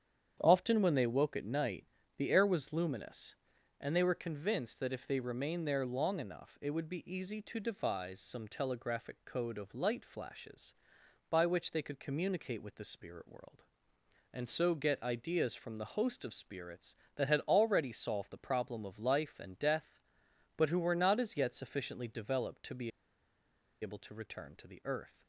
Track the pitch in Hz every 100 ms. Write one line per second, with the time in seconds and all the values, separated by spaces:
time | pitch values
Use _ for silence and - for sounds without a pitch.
0 | _ _ _ - 156 185 - 226 190 143
1 | 120 127 147 - 104 139 127 92 _ _
2 | _ - 139 165 202 170 - 156 170 117
3 | - - - - _ _ _ _ 143 170
4 | 180 170 175 147 165 202 120 - 131 131
5 | - 139 123 120 143 175 156 139 127 123
6 | 160 196 107 78 - - 143 156 160 180
7 | - 185 185 214 - 226 208 202 120 98
8 | 92 95 - 123 110 - 135 123 127 117
9 | - - - 131 120 107 98 120 180 240
10 | - - 82 - - - - - _ -
11 | - _ _ 165 170 175 - 160 143 139
12 | - 143 190 185 - 113 101 - 104 -
13 | 85 85 - - - - _ _ _ _
14 | _ _ _ 123 123 - 175 165 147 139
15 | 123 120 160 175 127 - - 110 107 -
16 | 254 - 120 - - 90 87 85 - -
17 | _ - 135 151 147 180 226 190 139 -
18 | - 104 - - - 127 117 117 101 92
19 | 117 143 151 - 95 92 147 156 - _
20 | _ _ _ _ _ - 156 175 170 170
21 | 180 214 240 - 127 - - 139 - 120
22 | 120 117 110 131 104 - - 127 117 _
23 | _ _ _ _ _ _ _ _ 104 101
24 | - 107 107 - 73 82 90 95 - 127
25 | - -